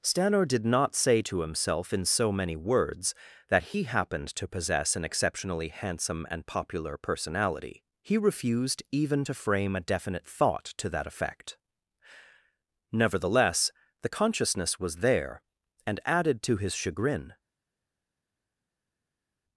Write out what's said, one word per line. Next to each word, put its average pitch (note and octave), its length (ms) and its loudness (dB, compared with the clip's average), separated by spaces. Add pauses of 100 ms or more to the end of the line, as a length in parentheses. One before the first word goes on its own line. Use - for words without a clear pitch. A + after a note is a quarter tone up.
Stanor G3 440 4
did A#2+ 180 2
not B2+ 300 4
say A#2 260 6
to F#2+ 200 -2
himself D#2+ 520 -2
in F#2+ 120 0
so A2+ 260 4
many F#2 240 0
words F2 580 0 (360)
that F#2 260 2
he G#3 100 0
happened F#2 460 -2
to - 180 -6
possess E2 480 0
an F2 80 -2
exceptionally E2 680 -2
handsome E2 640 -4
and E2 160 -6
popular D#2+ 500 -4
personality, E2+ 880 -2 (200)
he G#3 140 0
refused B2+ 680 0 (100)
even C#3+ 320 0
to C3+ 120 -4
frame G2 400 0
a F#2+ 60 0
definite F2+ 460 -2
thought - 380 0 (120)
to G2 140 -4
that D2+ 160 -2
effect; - 500 -6 (1400)
nevertheless G#2+ 800 2 (300)
the - 80 -4
consciousness A#2 720 -2
was E2 160 -4
there, F2 460 0 (440)
and G#2 180 -2
added D#3 380 0
to A#2 140 2
his F#2+ 180 -2
chagrin. F#2 600 -2 (2250)